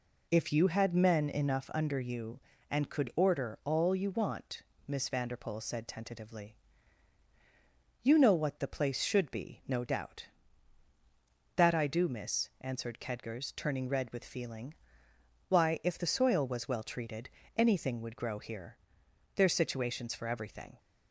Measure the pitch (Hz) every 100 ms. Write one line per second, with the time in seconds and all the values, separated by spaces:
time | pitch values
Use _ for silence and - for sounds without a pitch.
0 | _ _ _ 170 - 151 180 180 196 175
1 | 185 165 147 - 143 135 - - 156 139
2 | 123 120 113 120 _ _ _ 147 143 -
3 | 131 - 190 165 117 110 - 156 175 190
4 | 196 190 185 107 - - _ _ - 139
5 | - 131 120 120 123 110 - 117 113 -
6 | 113 113 107 110 104 - _ _ _ _
7 | _ _ _ _ _ _ _ _ _ _
8 | 247 311 254 170 151 - 139 - 143 131
9 | - 202 160 104 - 117 - 127 123 123
10 | - - - _ _ _ _ - _ _
11 | _ _ _ _ _ - 175 160 147 156
12 | 175 120 104 - - _ 131 131 120 117
13 | - 123 110 117 139 - 156 135 127 135
14 | 123 120 - 127 120 113 131 - _ -
15 | _ _ _ _ _ 180 160 165 180 -
16 | 175 - 254 185 127 123 - 117 - -
17 | 117 110 131 - - - 233 196 139 120
18 | 113 113 117 104 - 104 90 - _ _
19 | _ _ _ - 190 - 156 135 120 -
20 | 120 - 117 120 107 - - - _ _
21 | _